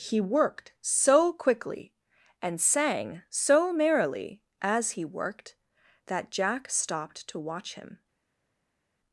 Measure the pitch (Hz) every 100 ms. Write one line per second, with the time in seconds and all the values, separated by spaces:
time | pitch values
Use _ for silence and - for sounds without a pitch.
0 | - 220 190 285 285 - - _ - -
1 | - 285 349 339 - 233 - - - _
2 | _ _ _ _ 185 170 - 285 294 180
3 | 107 175 _ - - 294 359 339 311 302
4 | 156 107 80 202 _ _ 196 226 214 -
5 | 160 180 - - - _ _ _ _ _
6 | - 185 - - 190 226 - - - 160
7 | 156 - - 165 151 165 - - - -
8 | _ _ _ _ _ _ _ _ _ _
9 | _